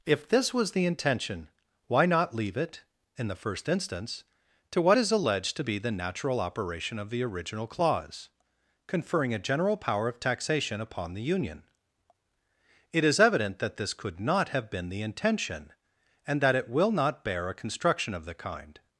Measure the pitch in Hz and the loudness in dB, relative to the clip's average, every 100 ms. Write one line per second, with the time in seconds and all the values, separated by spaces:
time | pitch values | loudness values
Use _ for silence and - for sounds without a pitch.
0 | - 147 - 240 254 247 208 190 175 170 | 2 0 4 2 2 0 0 2 0 2
1 | 147 117 - 90 80 _ _ _ _ 120 | 0 0 -2 -8 -10 _ _ _ _ 4
2 | 175 165 180 117 104 104 - - _ _ | 6 4 2 -2 -2 -2 -6 -8 _ _
3 | _ - 110 92 110 92 - 185 - 87 | _ -6 -6 -4 -6 -4 -2 -2 -2 -8
4 | 113 - - _ _ _ _ 185 170 240 | -8 -12 -14 _ _ _ _ 2 6 6
5 | 202 220 135 98 - - 113 104 117 98 | 6 2 4 2 0 -4 -2 -2 -2 -2
6 | 90 - 139 123 90 - 90 85 - 113 | -4 -4 -2 0 -2 -2 -4 -4 -6 -8
7 | 104 120 123 90 85 110 113 - 165 104 | -6 -4 -2 -4 -6 -6 -8 0 2 2
8 | - - - _ _ _ _ _ - 180 | -4 -16 -18 _ _ _ _ _ -4 -4
9 | - 170 131 110 92 139 190 214 - 104 | 0 0 2 -2 0 0 2 0 0 0
10 | 113 - 131 123 - 156 - 107 113 - | 0 0 -2 -2 0 -2 -2 -6 -6 -6
11 | 85 95 123 190 135 78 _ _ _ _ | -6 -6 -2 -2 -2 -6 _ _ _ _
12 | _ _ _ _ _ _ _ _ _ 165 | _ _ _ _ _ _ _ _ _ 2
13 | 156 143 226 196 104 92 110 - 101 - | 4 6 6 6 0 -2 -4 -2 -6 -4
14 | 104 85 113 190 170 139 113 92 87 95 | -8 -4 0 0 0 -2 -4 -6 -6 -6
15 | 107 - 214 220 - 80 76 _ _ _ | -6 -2 -2 0 -4 -8 -12 _ _ _
16 | _ _ - 143 135 127 113 127 208 202 | _ _ -4 2 4 2 0 0 2 2
17 | 139 143 110 90 90 - 113 - 175 156 | 0 0 -4 -2 -2 -6 -8 0 0 0
18 | - 90 80 85 95 85 76 - _ | -4 -6 -8 -10 -8 -10 -12 -20 _